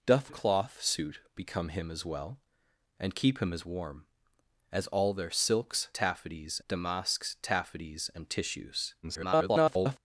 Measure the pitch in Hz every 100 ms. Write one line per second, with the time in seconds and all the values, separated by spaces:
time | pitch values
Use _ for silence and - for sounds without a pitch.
0 | - 135 135 - 110 98 117 - - -
1 | 76 - _ - 92 - 85 82 82 80
2 | 85 73 73 139 _ _ _ _ _ _
3 | 95 - 131 131 95 85 87 90 82 73
4 | - _ _ _ _ _ _ 98 - 98
5 | 101 98 85 - - 113 117 - - -
6 | 95 87 - 80 80 - - 90 87 90
7 | 92 - - - - 92 - 80 80 78
8 | - 85 80 - - - - - - -
9 | - 85 92 160 175 165 156 - 190 -